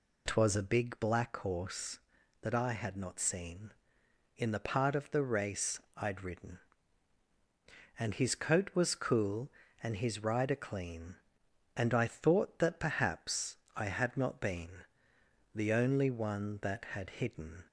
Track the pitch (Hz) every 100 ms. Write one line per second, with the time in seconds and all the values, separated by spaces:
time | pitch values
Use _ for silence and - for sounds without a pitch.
0 | _ _ - - 110 104 95 120 120 -
1 | 107 117 120 - 101 87 95 - - -
2 | _ _ _ _ 113 117 123 107 104 95
3 | 92 - - 92 87 90 107 - _ _
4 | _ _ _ - 117 104 - 135 135 143
5 | - 151 135 107 101 92 - - _ -
6 | 104 92 92 85 98 87 _ _ _ _
7 | _ _ _ _ _ _ - - - -
8 | 113 - 123 - - 165 202 180 170 -
9 | - 120 101 104 135 - - _ 117 101
10 | 120 104 110 117 135 139 - 101 87 82
11 | 85 92 _ _ _ _ _ - 117 120
12 | 117 - 156 185 - _ 165 - 156 -
13 | 104 80 - - - - _ - 104 95
14 | 123 139 127 - 110 87 82 92 - _
15 | _ _ _ _ _ 107 107 110 127 139
16 | 135 117 107 101 104 104 101 98 - 104
17 | 95 - 123 - 80 85 -